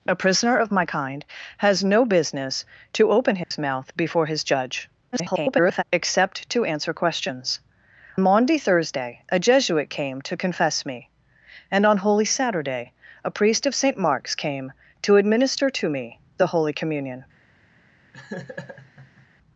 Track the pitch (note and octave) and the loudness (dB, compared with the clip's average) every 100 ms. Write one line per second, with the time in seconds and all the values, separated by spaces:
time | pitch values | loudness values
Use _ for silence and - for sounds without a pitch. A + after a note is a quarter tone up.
0 | - F3+ F#3 F3+ A#3+ B3+ A3 G3 E3+ D#3+ | -2 0 2 2 2 2 2 0 0 -4
1 | C3+ C#3 - - - - G3+ F#3+ G3 G#3 | -6 -8 -12 -18 -20 0 2 2 2 2
2 | B3+ F#3 C#3+ C#3 C3+ - - - - - | 4 2 2 -4 -6 -8 -10 -20 -12 2
3 | G#3+ G#3 B3+ F#3+ E3+ - C#3+ C3 - - | 4 4 2 -2 -6 -6 -4 -4 -6 -6
4 | D#3+ E3+ D#3 D#3 - C#3 B2+ - - _ | -2 0 0 -2 0 -2 -2 -8 -12 _
5 | _ - F3 F#3 D#3 G#3 F3 - - F3 | _ -8 -4 -2 0 2 2 0 -2 -2
6 | - - F#3+ - - A#3+ F3+ D3+ - D#3+ | 0 0 0 -2 -4 -2 0 -2 -4 -2
7 | F3 - C#3+ B2+ B2+ - _ _ _ _ | -2 0 -6 -6 -8 -8 _ _ _ _
8 | - - F#3+ G3+ B3+ D#4 - F3 D#3 C#3 | -8 0 4 4 4 2 2 2 0 -6
9 | B2 A#2+ - F#3 F3 C4+ B3 D#3+ - - | -8 -12 -4 0 4 4 4 -2 -2 -6
10 | C#3 C3 - F3 F#3 - D3+ - - B2 | -6 -8 -8 -4 -4 0 0 0 -8 -12
11 | - _ _ _ _ - _ G3 G#3+ G#3 | -16 _ _ _ _ -20 _ 2 4 4
12 | G#3 G#3 A3 - B3+ F3+ C#3 B2+ A#2+ _ | 2 2 0 0 -2 -2 -4 -6 -8 _
13 | - - - - G#3 A3 C#4 - F3+ - | -20 -10 -10 0 2 2 0 0 -2 0
14 | E3+ C3 - - D#3+ C#3 C3+ - _ _ | 0 0 -4 -6 -6 -6 -10 -14 _ _
15 | - G3+ G3+ A3+ C4+ - C4+ - F3 C#3 | 4 6 6 2 2 0 -2 0 -4 -4
16 | A#2 - _ - F3+ E3+ D3+ C#3+ E3 D3 | -8 -16 _ -2 0 2 0 -2 -4 -4
17 | C3+ B2+ C3 _ _ _ _ _ _ _ | -6 -10 -16 _ _ _ _ _ _ _
18 | _ - - F#3 - - - - - - | _ -20 -14 -12 -12 -16 -16 -20 -20 -20
19 | - _ _ _ _ | -20 _ _ _ _